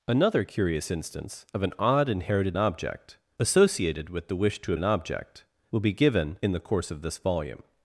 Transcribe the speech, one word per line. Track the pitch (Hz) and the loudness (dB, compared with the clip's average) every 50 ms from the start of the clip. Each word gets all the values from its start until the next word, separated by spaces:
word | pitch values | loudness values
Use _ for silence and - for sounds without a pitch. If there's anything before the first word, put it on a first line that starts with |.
| _ | _
Another | - 117 131 175 226 - 143 98 | 0 2 4 2 4 2 0 -2
curious | - - 113 98 87 82 76 - - | 0 0 0 0 2 0 -2 -2 -2
instance | 90 80 - - - 76 71 - - - - _ - | -4 -4 -4 -8 -10 -10 -12 -12 -14 -18 -20 _ -4
of | 101 | -2
an | 95 92 - | -2 -2 -2
odd | - 101 117 135 143 147 135 | 0 2 2 4 4 2 2
inherited | 107 90 85 - 104 98 95 95 85 | 0 -4 0 0 0 2 2 0 0
object, | 92 107 107 85 - - 65 - - _ - - _ _ _ _ - | 0 0 0 0 -2 -6 -8 -8 -10 _ -20 -20 _ _ _ _ -2
associated | 120 - - 185 202 196 - - 95 82 76 76 76 78 | -2 2 6 6 6 6 4 0 -2 -2 -2 -4 -8 -6
with | 90 87 - - | -8 -8 -6 -4
the | 95 | -2
wish | 90 104 104 - - | 2 2 0 0 -2
to | - - 87 | -4 -4 -2
an | 78 87 | 0 2
object, | 104 107 90 80 - 71 50 - _ _ - _ _ _ _ _ _ | 0 0 0 -2 -6 -6 -6 -8 _ _ -20 _ _ _ _ _ _
will | - 113 | -4 0
be | 104 107 92 | 0 0 2
given | - 143 151 117 95 78 73 - - | 4 2 4 4 2 0 0 -4 -2
in | - 101 | -2 -2
the | 90 85 | -2 -2
course | - - 110 90 85 - | -2 -2 -2 -2 -2 -4
of | 85 73 | -10 -8
this | 78 80 - | -8 -8 -8
volume. | - _ 95 90 82 76 65 60 - - _ _ _ | -4 _ -2 -2 -2 -4 -6 -10 -14 -18 _ _ _